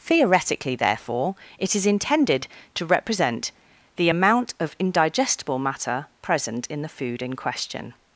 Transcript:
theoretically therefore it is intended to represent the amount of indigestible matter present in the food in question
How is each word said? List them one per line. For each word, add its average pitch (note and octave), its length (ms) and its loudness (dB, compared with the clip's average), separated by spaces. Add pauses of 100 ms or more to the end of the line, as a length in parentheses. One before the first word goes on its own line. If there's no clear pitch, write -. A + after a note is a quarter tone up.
theoretically F#3 720 2
therefore A#2+ 600 0 (240)
it - 160 -2
is G3 100 -2
intended G#3 640 2 (260)
to E3+ 140 -6
represent E3+ 640 0 (460)
the F3 120 4
amount G3 520 2
of D#3+ 200 -4
indigestible E3+ 800 0
matter C3 480 -4 (160)
present A#2+ 460 -2
in D3 160 -6
the D#3+ 60 -8
food B2 340 -6
in B2+ 120 -6
question - 600 -8 (200)